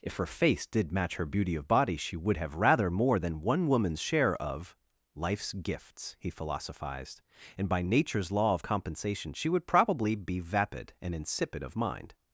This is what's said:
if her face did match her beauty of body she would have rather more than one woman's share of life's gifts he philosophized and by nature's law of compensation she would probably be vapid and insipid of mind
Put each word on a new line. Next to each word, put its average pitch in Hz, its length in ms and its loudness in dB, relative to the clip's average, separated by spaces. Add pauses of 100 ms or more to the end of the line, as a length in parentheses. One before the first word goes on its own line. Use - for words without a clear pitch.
if - 160 -6
her 92 80 0
face 135 400 2
did 92 260 0
match 92 260 0
her 87 80 -2
beauty 87 300 0
of 73 120 -6
body 113 280 4
she - 200 -6
would 87 220 0
have 78 180 -4
rather 110 340 4
more 107 300 2
than 80 220 -2
one 147 260 2
woman's 107 320 2
share 131 380 2
of - 380 -6 (380)
life's 87 380 -2
gifts - 680 -8
he 90 100 -4
philosophized 73 920 -6 (360)
and 95 100 0
by 90 140 2
nature's 95 500 2
law 104 220 4
of 87 100 0
compensation 104 720 -4
she - 160 -4
would 175 180 0
probably 151 480 4
be 90 260 -4
vapid 95 520 -2 (100)
and 90 120 -4
insipid 78 480 -4
of - 140 -8
mind 101 380 -4 (200)